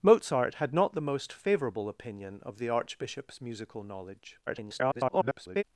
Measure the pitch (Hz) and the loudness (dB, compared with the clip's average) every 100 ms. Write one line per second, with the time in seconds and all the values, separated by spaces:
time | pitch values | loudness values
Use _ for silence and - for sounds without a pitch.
0 | 196 226 - 135 120 - 143 156 196 190 | 10 8 6 2 2 0 0 2 2 0
1 | 143 139 - - 196 196 131 107 104 - | -2 -4 -6 -6 0 2 0 -4 -6 -8
2 | 120 101 98 98 - 104 120 117 - - | -12 -10 -12 -12 -14 -6 0 0 -2 -8
3 | 131 - - - 120 110 110 113 101 95 | -8 -8 -14 -12 -12 -10 -12 -12 -12 -12
4 | 92 98 - - - - 104 - 131 131 | -12 -16 -20 -10 -8 -8 -10 -2 0 2
5 | 127 185 120 - - 131 208 | 2 2 0 -2 -4 -4 -4